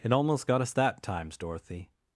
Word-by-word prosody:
"It 115 - -1
almost 140 +1 +3
got 125 0 +3
us 130 0 -2
that 135 0 +2
times, 85 -4 -6
Dorothy." 90 +1 -10
125 Hz, 195 wpm, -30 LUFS, 85-130 Hz, -, almost